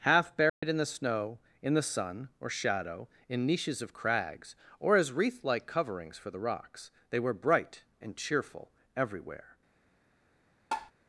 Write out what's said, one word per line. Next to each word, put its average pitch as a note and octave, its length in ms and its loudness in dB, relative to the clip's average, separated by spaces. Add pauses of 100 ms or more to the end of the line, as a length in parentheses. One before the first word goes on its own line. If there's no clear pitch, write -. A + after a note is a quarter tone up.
Half E3 340 4
buried D#3 320 2
in D#3+ 100 0
the D3+ 100 0
snow, A2+ 500 -2 (240)
in C#3 140 0
the D3+ 80 4
sun G#2 460 -6 (100)
or - 80 -8
shadow, G2 640 -4 (180)
in B2 180 -2
niches D#3 360 -2
of A2+ 100 -10
crags, G2 640 -4 (240)
or G3+ 160 6
as D3+ 160 6
wreath A3 320 0
like B2 220 2
coverings G2 520 -4
for - 120 -8
the F#2 100 -8
rocks, - 500 -4 (200)
they A#2+ 100 0
were A#2+ 140 0
bright B2 500 2 (160)
and G#2+ 160 -12
cheerful - 560 -4 (240)
everywhere. F2 640 -6 (1500)